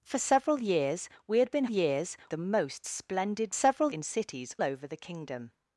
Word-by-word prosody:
For 275 - -3
several 275 +3 +4
years 170 - 0 0.2
we 220 +2 +2
had 245 0 +5
been 290 -3 +2
years 170 - 0
the 160 - -6
most 180 -4 -1
splendid 205 +3 -2
several 275 +5 +4
in 155 - -6
cities 145 - -5
over 140 +1 -2
the 160 - -9
kingdom. 140 -9 -11
190 Hz, 165 wpm, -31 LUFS, 145-235 Hz, 0.2 s, had